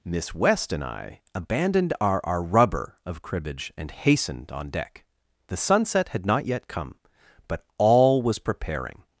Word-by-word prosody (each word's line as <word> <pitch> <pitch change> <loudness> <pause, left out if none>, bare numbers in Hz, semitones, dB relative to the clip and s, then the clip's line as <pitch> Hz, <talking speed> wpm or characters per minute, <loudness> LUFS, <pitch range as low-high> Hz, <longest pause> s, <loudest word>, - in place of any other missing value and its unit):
Miss 85 -2 -5
West - - +2
and 75 - -4
I 65 -2 -10 0.2
abandoned 180 - 0
our 95 -2 +2
our 90 0 -2
rubber 110 +8 +2
of 85 -2 -9
cribbage 75 -8 -7
and 80 -4 -9
hastened 70 - +1
on 70 +2 -9
deck. - - -7 0.4
The - - -7
sunset 195 -2 +3
had 95 - -6
not 105 +4 +1
yet 125 -1 -4
come, - - -8 0.5
but - - -7
all 125 +4 +6
was 110 -3 0
preparing. - - -6
100 Hz, 155 wpm, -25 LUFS, 80-130 Hz, 0.5 s, all